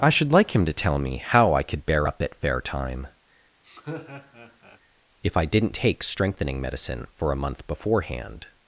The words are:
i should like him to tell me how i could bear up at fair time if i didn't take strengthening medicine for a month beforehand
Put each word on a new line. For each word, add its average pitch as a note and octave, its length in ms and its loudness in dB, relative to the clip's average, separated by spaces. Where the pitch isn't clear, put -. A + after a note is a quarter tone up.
i C#3+ 60 6
should D3+ 220 4
like G3 240 6
him G2 100 6
to D#2 80 0
tell D2 240 2
me C2 200 -2
how A2+ 360 4
i C#2 80 4
could C#2+ 240 -6
bear D2+ 240 2
up - 160 -4
at - 140 -4
fair C2 260 -2
time C2 460 -6
if - 140 -2
i E2 80 2
didn't G#2 300 0
take - 280 0
strengthening D2+ 560 -2
medicine B1+ 540 -4
for D2+ 180 -2
a C2+ 60 -2
month C#2 300 -6
beforehand D2+ 800 -4